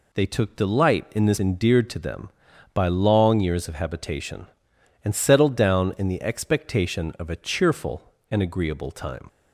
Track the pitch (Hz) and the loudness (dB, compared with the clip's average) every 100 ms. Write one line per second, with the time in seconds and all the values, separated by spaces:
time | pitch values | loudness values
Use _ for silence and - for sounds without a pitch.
0 | _ - 98 - 107 - 98 113 160 95 | _ -4 -2 -2 -4 -2 0 2 2 2
1 | - 107 104 101 95 92 117 123 110 82 | -2 0 2 2 0 2 4 4 2 -6
2 | 76 50 - _ _ - _ - 90 90 | -8 -10 -16 _ _ -20 _ -2 0 2
3 | 104 110 110 113 90 87 85 78 80 82 | 4 6 6 4 0 -2 -4 -8 -6 -6
4 | - 71 - - - _ _ _ _ _ | -8 -8 -8 -14 -16 _ _ _ _ _
5 | 107 - - 139 151 120 101 92 92 - | -6 -2 4 6 6 4 2 2 0 -2
6 | 98 92 - - - 151 - 107 87 - | -4 -2 -6 -8 -4 -4 -2 -2 -2 -4
7 | 82 - 82 82 - - 180 143 78 62 | -6 -8 -10 -10 -8 0 0 0 -6 -10
8 | _ _ _ 107 92 92 80 69 69 - | _ _ _ -2 -2 -2 -4 -4 -10 -10
9 | 78 64 - _ _ | -10 -12 -16 _ _